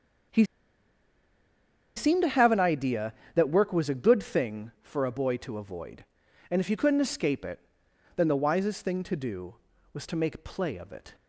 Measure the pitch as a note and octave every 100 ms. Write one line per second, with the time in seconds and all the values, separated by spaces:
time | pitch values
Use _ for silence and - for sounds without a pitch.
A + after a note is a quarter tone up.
0 | _ _ _ - G#3+ _ _ _ _ _
1 | _ _ _ _ _ _ _ _ _ -
2 | D4 F4+ E4+ C4 A#3 G#3+ F3+ D3 C3 A2+
3 | G#2+ - - - C#3+ F3 G3+ F3 C#3+ C3
4 | G3 A#3 F#3 F3 A#2 G#2+ A2+ _ - D3+
5 | C3 A#2+ C3 B2 - G#2 G2 F2+ C2+ -
6 | - _ _ _ - F3+ F#3 G#3+ D4 C#4+
7 | C#4 - D#3 C#3 F2 - _ _ _ _
8 | _ - E3 C#3 D3 F3 G3+ G3+ - F3+
9 | F3+ D#3+ B2+ F#2+ F2+ - _ _ _ C#3+
10 | - E3 D#3+ - - - F3 G#2+ - -
11 | - -